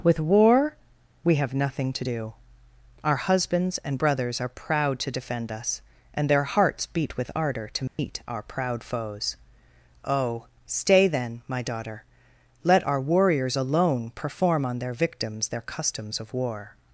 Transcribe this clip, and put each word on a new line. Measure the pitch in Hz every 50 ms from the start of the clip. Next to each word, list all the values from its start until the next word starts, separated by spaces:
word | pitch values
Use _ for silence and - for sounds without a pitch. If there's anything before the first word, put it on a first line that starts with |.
| -
With | 170 165 -
war | 156 156 190 208 214 226 240 262 285 302 - - _ _ _ _ _ _ _ _ -
we | 170 165
have | 143 147 120 131
nothing | 139 139 135 - - 135 131 131
to | -
do: | 131 131 120 113 110 110 110 - - - - - - - - - - - - - -
our | 151 143
husbands | 127 - - 190 190 - - 180 175 185 185 - - -
and | 143 139
brothers | 131 156 151 143 131 123 123 117 -
are | 127 127 _ - -
proud | - 160 151 147 143 135 123
to | - 139
defend | 127 131 - - 123 117 117 110
us, | 110 110 117 - - - - - - _ _ _
and | - - 147 143
their | 147 143
hearts | 143 - - 208 196 147 - - -
beat | - - 170 151 - -
with | - 123 -
ardor | - 160 160 147 123 120 107 104 -
to | - 131
meet | 127 _ - 120 - - - -
our | - 120 110
proud | - - - - 131 127 120 117
foes. | - - - 117 113 107 104 104 - - - _ - - - _ _ _ _ - _ _ _ -
Oh! | - - 139 139 131 120 117 117 - - _ _ _
stay | - - - - - 196 185 190
then, | 185 151 131 123 117 117 117 -
my | - 131 127
daughter; | 120 127 120 113 110 110 110 107 - _ _ _ _ _ _ _ _ _ _ _ -
let | 170 185 190 -
our | - 143 135
warriors | 131 143 170 185 196 190 165 139 131 127 123
alone | 135 131 131 143 165 185 175 139 123 113 120 _
perform | - - 147 - - 185 180 165 151 135
on | 127 123 123
their | 123 127 120
victims | 117 165 170 - _ 123 110 107 110 113
their | - - 117
customs | - - - - 156 - - - 107 107 107 -
of | 110 -
war!" | - 127 127 123 110 104 101 104 - _ _ _